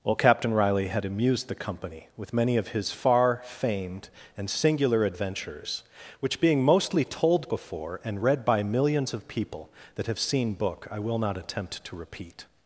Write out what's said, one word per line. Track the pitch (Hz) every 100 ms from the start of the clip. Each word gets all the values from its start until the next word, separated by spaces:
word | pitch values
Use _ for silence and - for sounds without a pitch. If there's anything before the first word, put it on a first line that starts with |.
Well, | -
Captain | 110 131 117 120
Riley | 107 101 98 95
had | 104
amused | 98 98 123 123 -
the |
company | 95 - 85 87 80 - -
with | 104
many | 120 120 120
of | 98
his | 107 95
far | - 135 123 123 120
famed | - - 127 98 92 92 - - -
and | - 101
singular | - 156 151 139 113
adventures, | 104 87 98 98 - 73 - - _ - - -
which, | 135 -
being | 165 143
mostly | 131 185 - 175
told | 131 - 160 175 147
before | 107 - 85 78 90
and | 113 101
read | 120 135
by | 117 107
millions | 104 120 147 151 131
of | 113 -
people | - 104 80 80 - -
that | - 104
have | 107
seen | - 139 117
book, | 92 101 85 -
I | 107
will | 107 117
not | 107 92
attempt | 87 - 92 -
to | -
repeat. | 87 80 - 85 - - _